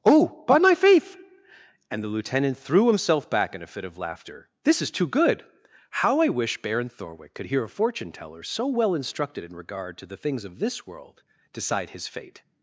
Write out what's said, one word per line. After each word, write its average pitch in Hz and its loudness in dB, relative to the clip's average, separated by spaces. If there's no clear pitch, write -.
Oh, - 6
by 269 6
my 359 6
faith!", 381 6
and 107 -4
the 107 -4
lieutenant 131 0
threw 196 2
himself 180 2
back 104 0
in 87 -10
a 85 -10
fit 98 -10
of 87 -10
laughter," 82 -10
this 320 2
is 139 -4
too 160 -2
good! - 0
How 254 0
I 320 4
wish 120 -2
Baron 117 -2
Thorwick 82 -14
could 95 -10
hear 123 0
a 104 -12
fortune 202 -4
teller 80 -16
so - -6
well 233 0
instructed 135 -6
in 85 -14
regard 90 -10
to 87 -16
the 92 -10
things 127 -6
of 90 -14
this 220 -6
world 82 -18
decide 98 -6
his - -12
fate. - -14